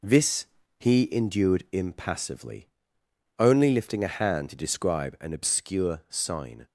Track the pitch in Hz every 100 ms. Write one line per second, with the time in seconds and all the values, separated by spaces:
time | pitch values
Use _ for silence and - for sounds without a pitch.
0 | 98 139 - - - _ _ _ 120 123
1 | 123 117 107 98 95 92 - 95 92 -
2 | - 85 - 65 58 53 _ _ _ _
3 | _ _ _ - 117 135 143 123 - 107
4 | 98 - 104 80 71 - 78 - 92 80
5 | 69 - 80 78 - - - 95 90 80
6 | _ - - 82 64 57 60